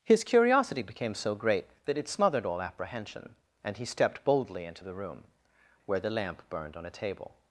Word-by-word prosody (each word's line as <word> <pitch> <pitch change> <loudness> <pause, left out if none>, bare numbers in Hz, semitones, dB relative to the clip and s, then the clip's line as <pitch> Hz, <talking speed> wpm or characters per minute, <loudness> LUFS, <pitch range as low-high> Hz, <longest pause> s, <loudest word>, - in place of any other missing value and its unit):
His 225 -1 +7
curiosity 235 - +6
became 115 0 -5
so 105 +1 -2
great 110 +1 +1 0.2
that 145 +1 -1
it 150 - -5
smothered 200 +5 +3
all 85 +1 -2
apprehension, 90 0 -8 0.3
and 105 -1 -5
he 125 - -7
stepped 120 - 0
boldly 135 -10 +2
into 85 +2 -13
the 95 0 -11
room, 95 -1 -10 0.6
where 95 -2 0
the 105 - -2
lamp 100 -7 -4
burned 75 0 -8
on 85 +1 -10
a - - -10
table. - - -8
110 Hz, 190 wpm, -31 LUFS, 90-145 Hz, 0.6 s, His